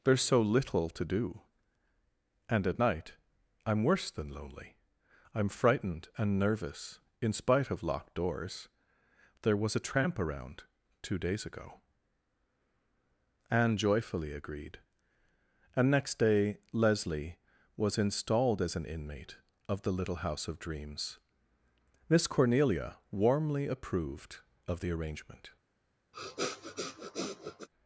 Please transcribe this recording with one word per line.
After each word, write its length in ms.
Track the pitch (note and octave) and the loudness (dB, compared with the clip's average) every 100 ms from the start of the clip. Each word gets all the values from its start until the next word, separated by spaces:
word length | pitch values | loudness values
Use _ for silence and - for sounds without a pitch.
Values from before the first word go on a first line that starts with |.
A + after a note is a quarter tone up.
There's 200 | - C3 | 4 4
so 180 | - B2+ | 4 4
little 480 | G#2+ A#2+ - F#2+ E2 | 6 2 2 0 0
to 160 | - | -4
do 360 | E2+ F#2+ A#2+ - _ _ _ _ _ _ _ _ _ _ - | -2 -2 -2 -8 _ _ _ _ _ _ _ _ _ _ -2
and 180 | A2+ F#2+ | 0 2
at 120 | E2+ | 2
night 380 | A#2+ D#2+ - - _ _ _ _ A2+ | 2 0 -8 -20 _ _ _ _ -2
I'm 160 | G#2+ | 2
worse 260 | A#2+ F#3 - | 2 2 -2
than 240 | - D2 | -8 -10
lonely 440 | C#2+ D2 - - _ _ _ _ _ _ | -10 -12 -14 -16 _ _ _ _ _ _
I'm 120 | A#2 G2+ | -2 -2
frightened 600 | - A#2+ C3 G2 D#2+ - - | 4 4 4 0 -6 -10 -2
and 220 | G#2+ G2 | 0 4
nervous 600 | G2+ A2 D2+ - - - _ _ | 2 2 -4 -8 -14 -18 _ _
in 100 | A2+ | -2
spite 380 | - - C3 C3 | 0 2 2 2
of 140 | F#2 | -2
locked 320 | D#2+ C#2 - | -2 -2 -4
doors. 520 | - F2 D2 E2+ - - _ _ _ _ _ _ _ | -4 -2 -2 -8 -12 -16 _ _ _ _ _ _ _
There 120 | A#2 | 2
was 200 | G#2 G#2+ | 2 2
a 100 | A#2 | 0
tramp 320 | - C3 F3+ F3 | 0 0 0 0
around 460 | E2 C#2 B1+ - - _ _ _ | -4 -4 -10 -16 -20 _ _ _
two 160 | - F#2 | -6 -4
days 260 | E2+ G#2 | -2 -4
ago." 360 | - - - - _ _ _ _ _ _ _ _ _ _ _ _ _ _ _ _ _ | -6 -12 -16 -18 _ _ _ _ _ _ _ _ _ _ _ _ _ _ _ _ _
Anne 260 | A#2 A#2 G#2 | 2 4 4
joyfully 540 | G#2 G#2+ - F2+ D2+ | 4 2 0 -6 -4
agreed, 460 | C#2+ - D2+ - - _ _ _ _ _ _ _ _ _ | -8 -8 -10 -10 -16 _ _ _ _ _ _ _ _ _
and 160 | - C3 | 2 4
next 260 | C#3 - - | 2 0 2
day 400 | A2+ G#2 G#2 G2+ _ | 4 6 4 0 _
Leslie 640 | A2+ A2 G#2 F2+ D2+ D#2 - _ _ _ - | 2 4 4 0 -4 -6 -12 _ _ _ -2
was 220 | G#2 G#2+ | 0 2
installed 640 | G2+ - - A2+ B2+ G2 | 0 0 0 2 2 2
as 140 | E2+ | 0
an 120 | F2 D2 | -2 -6
inmate 500 | D#2+ D2 C2+ - - _ _ - | -6 -8 -10 -14 -18 _ _ -6
of 140 | G2 | -4
the 80 | - | -2
little 260 | F#2 F#2 E2+ | -2 -2 -4
house 300 | F2 D2+ - | -4 -4 -6
of 120 | D#2 | -8
dreams. 600 | E2+ D2+ D2 D2 - - _ _ _ _ _ _ _ _ _ | -8 -8 -8 -8 -10 -12 _ _ _ _ _ _ _ _ _
Miss 160 | E3 | 2
Cornelia 720 | - - B2 B2 C#3+ D#2+ A#1+ - _ | 4 4 6 6 4 2 -2 -12 _
warmly 560 | G2 A2 C#3+ D#3 C#3+ C#3+ | 2 4 4 0 -2 -2
approved 720 | - - F#2 D2 D2 - - _ _ - | -6 -2 -2 -2 -8 -14 -20 _ _ -6
of 100 | E2+ | -4
the 120 | F2+ | -2
arrangement. 600 | E2 D#2+ D2+ - - - _ _ _ _ _ _ - - - - - - - - - - - - - - - - _ | -4 -4 -8 -14 -20 -20 _ _ _ _ _ _ -14 -12 -6 -6 -6 -12 -10 -10 -12 -12 -8 -8 -8 -14 -14 -20 _